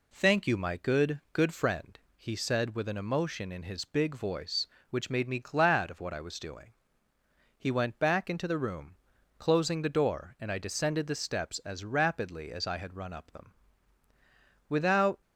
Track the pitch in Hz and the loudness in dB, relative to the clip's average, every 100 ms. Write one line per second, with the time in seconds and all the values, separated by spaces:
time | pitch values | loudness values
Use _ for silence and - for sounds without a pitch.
0 | _ - 190 202 - 107 90 87 - 135 | _ 2 4 6 4 0 0 -2 2 2
1 | 147 147 _ - 160 - 127 90 - - | 2 0 _ 2 2 2 0 0 -8 -20
2 | _ _ - 110 - 117 117 110 107 104 | _ _ -8 -4 0 0 0 -2 -4 -4
3 | 101 139 165 - 95 90 85 92 - 147 | -2 -2 -2 -4 -8 -6 -8 -8 -2 0
4 | 156 139 104 85 - - - - _ 123 | 0 -2 -4 -4 -4 -6 -6 -10 _ -4
5 | - 127 123 127 - 147 165 151 85 85 | -2 -2 0 -4 -2 4 6 4 0 -6
6 | 87 76 82 - 78 60 - _ _ _ | -6 -6 -8 -8 -10 -12 -18 _ _ _
7 | _ _ _ _ _ _ 135 123 120 - | _ _ _ _ _ _ -2 0 0 2
8 | 151 175 - 175 175 160 123 87 71 - | 2 2 -2 -4 -2 0 -2 -4 -12 -20
9 | _ _ _ _ - 165 160 165 151 151 | _ _ _ _ 4 4 4 0 2 4
10 | 135 80 90 - 107 98 95 - 151 156 | 2 2 -8 -10 -4 -4 -4 0 0 0
11 | 147 147 - 107 85 - 101 92 101 135 | -2 -4 -2 -2 -2 -6 -8 -8 -2 2
12 | 160 165 95 87 76 92 92 87 92 92 | 2 0 -6 -6 -8 -6 -4 -4 -6 -10
13 | 92 90 - - - _ _ _ _ _ | -8 -10 -12 -18 -20 _ _ _ _ _
14 | _ _ _ _ _ _ _ 151 175 196 | _ _ _ _ _ _ _ 2 4 6
15 | 196 - _ | 4 2 _